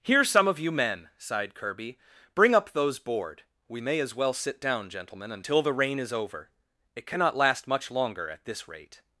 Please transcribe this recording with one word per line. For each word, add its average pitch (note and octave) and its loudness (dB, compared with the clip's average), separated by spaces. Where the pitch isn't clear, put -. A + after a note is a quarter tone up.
"Here, C4+ 4
some G3 6
of E3+ 0
you E3 -2
men!" A2 -2
sighed G#2 -6
Kirby, G#2+ -10
"bring A#3 6
up G3+ 4
those C#3+ 0
board. F#2+ -4
We A#2 -8
may C#3+ -2
as B2 -4
well C3 2
sit - -6
down, A#2+ -4
gentlemen, G2 -12
until C#3 2
the C#3+ 0
rain C3+ 0
is A#2+ -6
over. G#2 -6
It A#2+ -12
cannot E3+ 0
last C3+ 2
much C3 -2
longer G#2+ -2
at D#2 -12
this - -10
rate." D#2 -18